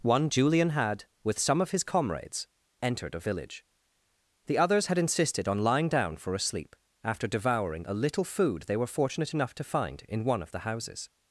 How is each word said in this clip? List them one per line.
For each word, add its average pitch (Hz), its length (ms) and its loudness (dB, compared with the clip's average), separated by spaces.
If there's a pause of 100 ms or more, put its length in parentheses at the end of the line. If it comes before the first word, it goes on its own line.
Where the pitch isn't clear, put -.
One 131 260 4
Julian 160 440 4
had, 110 360 -2 (180)
with 110 140 0
some 151 240 2
of 185 80 -2
his 185 120 -2
comrades, 101 640 -2 (360)
entered 123 320 -2
a 85 60 -4
village. 90 440 -4 (800)
The 143 140 0
others 196 300 4
had 180 100 2
insisted 160 500 2
on 101 160 2
lying 139 240 2
down 107 300 0
for 92 160 -4
a 98 60 -2
sleep, - 360 -6 (260)
after 110 240 -2
devouring 101 600 0
a 98 60 -2
little 143 300 0
food 131 400 0
they - 120 -2
were - 220 -2
fortunate 147 340 -2
enough 147 220 -2
to 151 100 -8
find 87 460 -4
in 110 160 -2
one 120 160 2
of - 80 -10
the 87 160 -8
houses. 113 420 -6 (220)